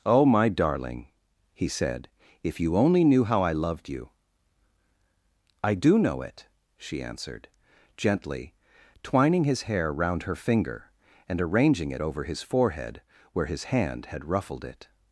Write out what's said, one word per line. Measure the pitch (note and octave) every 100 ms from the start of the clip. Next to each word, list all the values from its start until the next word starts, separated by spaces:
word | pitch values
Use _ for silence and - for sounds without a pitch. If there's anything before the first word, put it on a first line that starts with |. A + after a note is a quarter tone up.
"Oh, | A2 B2
my | C#3+ A2 A2+
darling," | F#2 E2 C#2 B1+ A#1+ A#1 _ _ _ _
he | _ F2
said, | - D2+ B1 - _ _ _
"if | E2 -
you | E2
only | F2 C#3+ F3+
knew | D#3+ C3
how | A2 A2
I | F2
loved | D#2 E2 E2 -
you!" | C2 - _ _ _ _ _ _ _ _ _ _ _ _ _ _ _
"I | G#2
do | G2 C#3+ A3
know | D3 C2
it," | B1+ - - _ _ _
she | - C#2+
answered, | B1 A#1+ - A#1 - _ _ _ _ -
gently, | G#2+ G2+ D2+ C2 B1+ _ _ _ _ _
twining | - C3 D3 F3+
his | C#3+ B2+
hair | - G2+ D#2+
round | D2 E2+ F2
her | - E2
finger, | - A2+ D2+ A1 - _ _ _ -
and | F2
arranging | F2 G#2 D3+ G#2+ D2
it | C2
over | D#2 C#2+ C#2
his | D2+
forehead | - B2+ A#2+ D2+ A1+ - _ _ _
where | F2 D2
his | C#2+ -
hand | C3 D#2+ A#1+ -
had | D2 D2
ruffled | F#2+ - C2
it. | B1+ - - _ _